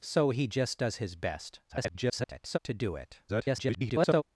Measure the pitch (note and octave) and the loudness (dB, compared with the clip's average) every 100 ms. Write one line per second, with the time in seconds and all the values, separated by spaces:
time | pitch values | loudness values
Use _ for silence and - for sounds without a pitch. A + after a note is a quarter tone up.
0 | - E3+ C#3+ B2 C3 C3 B2+ - A#2+ - | 0 4 4 2 0 0 0 0 -2 -2
1 | F#2+ F2 F#2 D#2 - - _ - - F2 | -6 -2 -4 -4 -10 -18 _ -4 -4 0
2 | B2 - - C2 - E3+ - A2 A2 D2 | 0 0 -6 -6 -4 -4 -4 -2 -2 -4
3 | C2 - _ G#2+ C3+ B2+ C3 - A2+ C3+ | -10 -18 _ -2 0 0 0 0 0 4
4 | E3+ D#3 - | 4 4 2